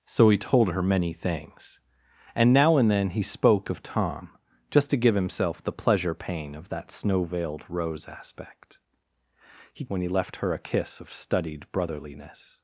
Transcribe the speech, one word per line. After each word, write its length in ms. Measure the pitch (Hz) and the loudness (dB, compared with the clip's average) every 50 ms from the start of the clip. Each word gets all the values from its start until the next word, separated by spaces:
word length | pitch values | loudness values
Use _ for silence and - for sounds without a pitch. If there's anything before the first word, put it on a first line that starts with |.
| _ | _
So 240 | - - - 117 110 | -2 4 6 6 6
he 80 | 104 | 6
told 320 | 101 - - - 127 113 92 | 4 2 2 4 4 4 2
her 120 | 85 92 | 2 0
many 320 | 90 95 98 92 87 85 80 | 2 2 2 2 2 -2 -4
things. 680 | - - 92 85 76 78 69 - - - - - _ _ _ _ _ _ _ _ _ - - - | -4 -4 -2 -2 -2 -6 -12 -18 -20 -20 -20 -20 _ _ _ _ _ _ _ _ _ -20 -10 0
And 180 | 113 117 120 | 2 4 4
now 260 | 127 135 143 160 165 | 6 6 4 4 4
and 120 | 143 120 107 | 4 4 4
then 220 | 104 101 98 92 | 2 2 0 0
he 100 | 85 107 | -2 -2
spoke 480 | 98 - - - - 123 107 95 - - | -4 -4 -4 2 4 4 4 4 2 -4
of 140 | 90 - - | -8 -8 -8
Tom, 480 | - - 113 98 85 76 - - - _ _ _ _ _ _ _ _ | -4 -2 -2 -2 -2 -4 -8 -12 -16 _ _ _ _ _ _ _ _
just 180 | - 147 139 - | 2 2 2 2
to 80 | 143 | -2
give 180 | 123 120 120 104 | 2 4 4 4
himself 480 | 101 92 87 - - 101 87 82 - _ | 4 0 -2 -2 -2 -2 -2 -2 -4 _
the 80 | 101 | -8
pleasure 440 | - - - 123 107 92 85 87 80 | -8 -2 0 2 2 2 0 -4 -4
pain 400 | _ - - 90 82 76 73 71 | _ -6 -6 -6 -6 -6 -8 -10
of 140 | 76 82 - | -12 -10 -8
that 200 | 85 82 - - | -10 -10 -8 -8
snow 340 | - - - 104 98 92 90 | -10 -4 -2 0 0 0 0
veiled 400 | 82 87 87 85 78 76 76 - - | -2 -2 -4 -4 -4 -6 -8 -10 -6
rose 380 | 85 87 85 82 80 76 - | -4 -4 -4 -4 -4 -6 -10
aspect. 720 | - - - - - - - 82 - - _ - _ - _ _ _ _ _ _ _ _ _ _ _ _ _ _ - - - - - _ | -12 -14 -16 -16 -18 -14 -14 -16 -16 -16 _ -20 _ -20 _ _ _ _ _ _ _ _ _ _ _ _ _ _ -20 -20 -20 -20 -20 _
He 120 | - 135 | -12 -6
when 140 | - 101 92 | -4 -2 -2
he 60 | 90 | -2
left 300 | 87 92 95 95 - - | 0 0 0 0 -2 -6
her 140 | - - 92 | -4 -2 -2
a 60 | 82 | -2
kiss 440 | 78 _ - - 104 85 - - - | -2 _ -2 -2 -2 -2 -2 -10 -14
of 140 | 85 - - | -14 -12 -10
studied 580 | - - _ - 92 82 80 78 76 73 _ | -10 -4 _ 0 0 0 -2 -8 -10 -12 _
brotherliness. 840 | - 95 87 82 78 73 69 73 71 73 73 76 - - - - - _ | -4 -2 -2 -2 -4 -8 -8 -10 -12 -14 -16 -18 -18 -20 -20 -20 -20 _